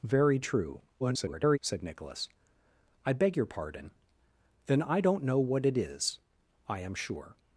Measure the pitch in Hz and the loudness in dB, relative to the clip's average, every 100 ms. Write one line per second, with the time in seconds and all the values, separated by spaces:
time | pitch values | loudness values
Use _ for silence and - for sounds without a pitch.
0 | 113 135 147 135 - 120 78 69 _ _ | 2 4 6 4 2 0 0 -8 _ _
1 | 127 127 - 80 151 147 - 98 85 78 | -2 -2 -4 0 2 2 0 -6 -8 -10
2 | 73 - - _ _ _ _ _ _ _ | -12 -10 -12 _ _ _ _ _ _ _
3 | 135 131 196 165 110 - 76 - - _ | -2 2 2 2 -2 -4 -8 -10 -16 _
4 | _ _ _ _ _ _ - 139 151 175 | _ _ _ _ _ _ 0 0 2 2
5 | 185 196 135 131 127 135 135 127 80 71 | 2 2 2 2 2 2 2 2 -2 -4
6 | - - _ _ _ _ - 98 92 95 | -6 -6 _ _ _ _ -8 -6 -4 -6
7 | - 85 69 - _ | -6 -8 -10 -20 _